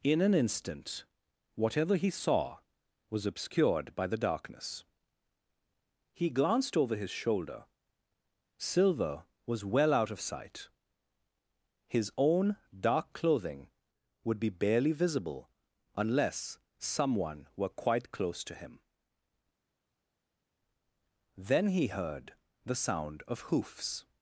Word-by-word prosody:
In 150 +3 +5
an 200 +2 +6
instant, 130 - 0 0.5
whatever 150 - +2
he 195 +2 +2
saw 180 - +1 0.5
was 105 -1 -2
obscured 100 - +1
by - - -1
the - - -1
darkness. - - -4 1.3
He 170 -1 -1
glanced 230 - +3
over 115 -4 +3
his 100 -3 -5
shoulder. 100 -9 -2 0.9
Silver 180 - +2 0.2
was 115 -3 -3
well 140 +9 +5
out 110 -4 +4
of 105 -4 -8
sight. - - -7 1.2
His 110 -4 0
own 180 +8 +4 0.2
dark 95 - +1
clothing 125 - 0 0.5
would 115 -2 -1
be 110 0 +1
barely 110 - +3
visible 145 - -1 0.4
unless 115 +8 0 0.2
someone 95 - -1
were - - -4
quite - - +1
close 85 -1 -3
to - - -9
him. - - -15 2.6
Then 95 - +3
he 185 -3 +3
heard - - -6 0.3
the 125 - -2
sound 75 -8 -2
of - - -6
hoofs. - - -2
120 Hz, 110 wpm, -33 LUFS, 100-160 Hz, 2.6 s, an